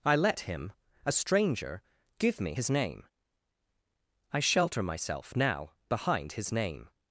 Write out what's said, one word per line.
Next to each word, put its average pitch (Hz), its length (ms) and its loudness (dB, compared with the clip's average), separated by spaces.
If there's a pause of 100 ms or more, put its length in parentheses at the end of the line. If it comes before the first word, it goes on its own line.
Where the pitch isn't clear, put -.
I 147 120 6
let 175 260 2
him, 85 300 -6 (340)
a 143 60 2
stranger, 139 720 2 (340)
give 226 240 2
me 82 140 -2
his 120 180 -2
name. 107 360 -2 (1300)
I 147 100 0
shelter 170 420 2
myself 80 520 -4
now 101 360 0 (180)
behind 107 440 -2
his - 200 -4
name. 90 380 -4 (200)